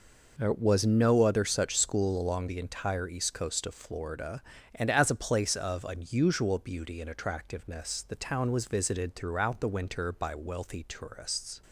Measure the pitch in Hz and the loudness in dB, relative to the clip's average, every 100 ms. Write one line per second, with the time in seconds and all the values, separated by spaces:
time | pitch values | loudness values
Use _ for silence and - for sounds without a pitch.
0 | - - - - 104 - 110 98 107 110 | -20 -20 -20 -2 0 2 4 6 6 6
1 | 117 120 110 104 101 - 92 - - 104 | 8 8 8 6 0 0 0 2 2 2
2 | 98 92 87 90 92 90 87 - 101 95 | 2 0 0 -2 -2 -4 -6 -4 -2 0
3 | 90 87 - - 82 - - - - 82 | -4 -4 -4 -4 -4 -4 -6 -12 -10 -8
4 | 78 78 - 123 - - - - 113 120 | -6 -6 -8 -10 -12 -20 -20 -4 2 4
5 | 147 131 - 110 104 101 95 90 - 90 | 4 0 0 0 2 -2 -2 -6 -6 -10
6 | 85 117 170 165 104 92 - 90 82 85 | -4 2 2 4 2 0 -2 -6 -6 -8
7 | 80 82 104 80 - 82 - 82 - - | -8 -6 -6 -6 -8 -10 -8 -10 -6 -8
8 | - 113 - 135 123 123 117 104 92 92 | -8 -10 -4 -2 0 0 0 0 0 -2
9 | 90 - 87 85 110 123 117 95 92 - | -4 -6 -4 0 0 0 -2 -2 -4 -4
10 | 87 82 82 76 82 87 85 90 - - | -4 -4 -6 -6 -6 -6 -6 -10 -10 -12
11 | - - - - - - - | -12 -12 -8 -8 -8 -16 -18